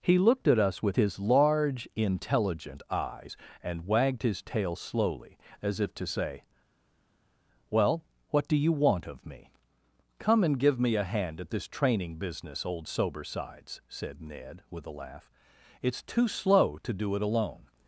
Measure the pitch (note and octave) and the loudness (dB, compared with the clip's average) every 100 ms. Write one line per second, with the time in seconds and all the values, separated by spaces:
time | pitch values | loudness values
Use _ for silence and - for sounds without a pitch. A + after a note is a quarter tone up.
0 | - F3+ G3 C4 D#3+ A2+ G2+ - G#2 F#2+ | 4 4 4 4 4 6 4 2 0 2
1 | G#2 G2 G2+ C3 D3+ D3+ D3+ B2+ - - | 0 0 2 4 4 2 0 -4 -8 -2
2 | G#2+ F#2 - C3+ G2 D#2+ - C#2+ - F2+ | 0 0 0 0 2 -2 -8 -14 -4 -4
3 | C#2 A#1 - - - - F2 E2+ F2 A2 | -4 -8 -16 -18 -20 -10 -6 -6 0 2
4 | C3+ B2+ A#2 G2 - A2 F#2+ E2+ - A#2 | 2 0 -2 -2 -4 -2 -2 -4 -4 0
5 | G2+ C2+ - - - - G#2 G2 G2+ - | 0 0 -12 -20 -20 -6 -4 -2 -2 -2
6 | F2+ - D#2+ C#2 _ _ _ _ _ _ | -6 -4 -4 -6 _ _ _ _ _ _
7 | _ _ _ _ _ _ _ G#2+ G#2+ E3 | _ _ _ _ _ _ _ 2 2 0
8 | _ _ _ D3 - D3+ D3+ D3+ C#3+ F#2 | _ _ _ -2 2 2 2 4 2 2
9 | D#2+ C2+ - C2+ - _ _ _ _ _ | -4 -12 -12 -14 -18 _ _ _ _ _
10 | _ _ - A3+ E3+ C3+ C#3+ B2+ B2 G#2+ | _ _ 2 4 4 4 4 4 2 2
11 | F#2 A2 F2 E2 F2+ G#2+ - - C3+ A2 | 0 -2 -2 -6 -6 -6 -6 0 2 2
12 | E2+ D#2+ F#2+ D#2+ D#2 C#2+ F2+ F2 D#2+ - | -2 -4 -6 -6 -10 -8 -6 -6 -6 -2
13 | F#2+ D#2 D2+ F#2 D2 - - - _ - | -2 -2 -8 -8 -8 -14 -18 -20 _ -10
14 | D#2 C#2+ D#2 D2 C2 F2 _ E2+ D#2 D2 | -10 -10 -12 -12 -14 -16 _ -12 -10 -12
15 | C2+ C#2+ _ _ _ _ - - B2+ - | -12 -14 _ _ _ _ -20 -6 -6 -6
16 | - - A#3+ - F#3+ G3 G2 D2+ - F#2+ | -4 0 0 -2 2 4 4 -2 -6 -4
17 | G#2 G2 G#2 A2+ G#2+ - - _ | -2 0 0 0 -2 -6 -20 _